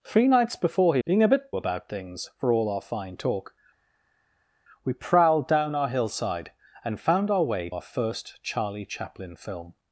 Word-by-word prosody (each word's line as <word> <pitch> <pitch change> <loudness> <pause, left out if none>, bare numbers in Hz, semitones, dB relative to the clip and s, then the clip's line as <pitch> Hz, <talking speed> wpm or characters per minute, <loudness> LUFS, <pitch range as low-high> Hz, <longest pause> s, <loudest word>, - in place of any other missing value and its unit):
Three 225 +4 +4
nights 245 -2 +5
before 175 -1 +3
he 130 - +4
being 195 +6 +4
a 215 - +7
bit 275 0 +2
about 90 +1 -4
things, 95 -3 -8
for 125 -3 +1
all 115 -2 +2
our 100 -1 -2
fine 95 -6 -8
talk, - - -4 1.3
we 130 - 0
prowled 160 +1 +4
down 150 -1 +2
our 140 -1 +1
hillside 120 -4 -3 0.3
and 110 -3 -4
found 190 +5 +2
our 190 -4 +3
way 90 - -2
our 90 0 -7
first 115 -2 -5
Charlie 105 0 -4
Chaplin 90 -2 -10
film. 85 -1 -11
125 Hz, 170 wpm, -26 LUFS, -, 1.3 s, a